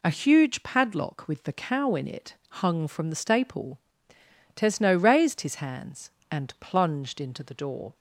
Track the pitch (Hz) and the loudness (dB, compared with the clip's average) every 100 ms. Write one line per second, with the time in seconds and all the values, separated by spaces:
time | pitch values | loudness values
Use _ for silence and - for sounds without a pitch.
0 | 185 - 277 311 302 - - 254 247 196 | 0 0 6 6 6 0 -2 0 2 0
1 | - - - 156 - - - 262 277 165 | -6 -8 -8 -6 -6 -8 -4 -2 0 -2
2 | 135 - - - _ - 180 165 156 - | -4 -10 -14 -20 _ -2 0 0 -2 -4
3 | 160 156 - 226 254 - 127 143 _ _ | -4 -4 0 0 0 -6 -10 -12 _ _
4 | _ _ _ _ _ - 214 - 202 180 | _ _ _ _ _ -2 0 2 4 6
5 | 208 285 320 - 143 - 139 127 - 139 | 6 6 4 0 -8 -6 -8 -8 -12 -16
6 | - _ _ 151 135 - - 185 175 147 | -20 _ _ -6 -6 -12 -2 0 2 -2
7 | 131 - 135 120 135 131 143 127 101 _ | -8 -10 -10 -10 -14 -10 -8 -8 -12 _